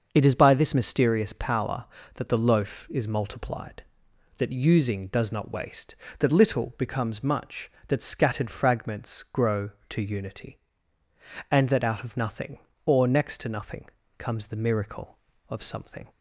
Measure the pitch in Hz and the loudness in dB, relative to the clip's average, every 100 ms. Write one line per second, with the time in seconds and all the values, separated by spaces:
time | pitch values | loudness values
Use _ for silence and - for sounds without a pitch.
0 | _ 151 139 127 143 135 151 131 - - | _ 4 6 8 6 8 4 2 0 2
1 | 120 113 104 - - 117 101 98 - - | 2 2 -2 -6 -4 -2 -2 -6 -10 -20
2 | - - - 117 117 110 101 - - 139 | -20 -10 -2 2 4 4 2 -10 -6 -6
3 | 107 107 101 - - - - - _ _ | -2 -4 -4 -8 -8 -8 -10 -18 _ _
4 | _ _ _ - 123 131 143 170 123 98 | _ _ _ -6 -4 2 6 6 4 -2
5 | 95 120 107 107 - - - - - - | -2 -2 0 -4 -6 -8 -8 -10 -14 -16
6 | - - 139 165 220 - 113 - 127 131 | -20 -2 2 6 4 4 -6 -6 -4 -2
7 | 117 107 135 143 - - - _ - 135 | -4 -4 -2 -4 -6 -16 -16 _ -4 -2
8 | - - 143 - 120 - 131 120 - 107 | 0 2 2 2 -6 0 2 2 -4 -10
9 | - - - - 117 104 101 _ _ - | -8 -12 -6 0 0 0 -4 _ _ -6
10 | 101 101 95 - - - _ _ _ _ | -4 -6 -8 -12 -18 -20 _ _ _ _
11 | _ _ - - - 139 131 131 113 107 | _ _ -18 -18 0 2 4 2 0 -4
12 | 117 - 110 - - 139 _ _ - 135 | -6 -4 -4 -6 -12 -12 _ _ 2 4
13 | 127 139 - - 120 107 - - - _ | 4 2 0 -6 -6 -8 -10 -14 -16 _
14 | _ _ - 113 - 107 113 110 104 - | _ _ -6 -6 -6 -2 0 0 -2 -10
15 | - _ _ _ _ 113 - 104 - - | -14 _ _ _ _ -6 -4 -6 -12 -16
16 | - _ | -16 _